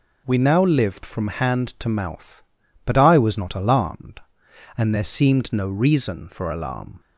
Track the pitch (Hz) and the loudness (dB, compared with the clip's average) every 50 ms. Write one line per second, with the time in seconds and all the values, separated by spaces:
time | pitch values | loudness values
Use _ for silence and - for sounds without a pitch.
0 | _ _ _ _ _ 123 127 127 127 139 156 180 190 185 160 135 113 98 - - | _ _ _ _ _ -2 0 2 4 4 4 4 4 4 4 2 2 0 -2 -8
1 | - - - 117 107 104 - - 131 127 127 127 123 120 - _ - 117 110 104 | -18 -12 -6 -4 -4 -4 -4 -2 -2 -2 0 -2 -4 -6 -8 _ -4 -4 -2 -2
2 | 95 85 78 - - - - - _ _ _ _ _ _ _ _ _ - 107 135 | -4 -6 -8 -12 -18 -20 -20 -20 _ _ _ _ _ _ _ _ _ 0 2 4
3 | 139 160 175 151 117 110 98 - 95 85 - 98 95 107 131 131 98 76 57 - | 6 6 6 6 4 2 0 -2 -6 -8 -6 -4 0 2 2 2 0 -4 -8 -14
4 | - - - - - _ _ _ _ _ - - - - - - 113 110 107 104 | -18 -20 -20 -20 -20 _ _ _ _ _ -20 -20 -20 -14 -4 -2 0 0 0 0
5 | 101 - - - 143 135 135 135 117 - - 104 95 98 98 101 120 143 151 139 | -2 -2 0 2 2 4 4 2 0 -2 -4 -4 -4 -4 -4 0 2 2 2 0
6 | - - 87 80 85 82 - - 92 82 78 82 80 65 64 53 50 - - - | -2 -6 -8 -10 -12 -16 -10 -8 -6 -6 -6 -6 -8 -8 -10 -10 -14 -16 -18 -20
7 | _ _ _ | _ _ _